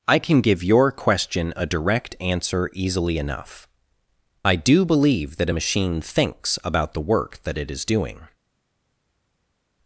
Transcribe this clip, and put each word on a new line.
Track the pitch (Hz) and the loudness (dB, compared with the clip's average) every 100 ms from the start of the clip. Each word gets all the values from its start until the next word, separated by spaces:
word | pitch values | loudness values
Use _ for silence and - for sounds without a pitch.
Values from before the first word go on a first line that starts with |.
| - | 2
I | 151 | 0
can | - 147 | 4 4
give | 110 90 | 4 2
your | 90 113 135 | 4 4 4
question | - - 98 - 92 82 | 0 0 0 -2 -4 -4
a | - | -4
direct | 80 82 82 113 - - | -4 -2 0 -2 -4 -10
answer | 92 90 - 92 90 | -4 -4 -2 -4 -4
easily | 95 92 92 85 80 | -4 -4 -2 -2 -2
enough: | 71 67 - - - _ _ _ _ _ _ _ | -4 -8 -12 -20 -20 _ _ _ _ _ _ _
I | 101 | 2
do | 92 120 160 | 2 4 4
believe | 175 151 147 110 71 - | 4 2 4 2 -4 -4
that | 87 | -2
a | |
machine | 85 - 104 92 82 | -2 -2 -2 0 -2
thinks | - - 123 - - - | -2 -2 -2 -4 -8 -6
about | - 82 76 | -4 -2 -2
the | 80 | -4
work | 78 107 - - | -2 -2 -2 -10
that | 82 76 | -8 -6
it | 73 | -8
is | 71 | -8
doing." | - 110 69 52 82 _ _ _ _ _ _ _ _ _ _ _ _ _ _ _ | -2 -2 -2 -10 -20 _ _ _ _ _ _ _ _ _ _ _ _ _ _ _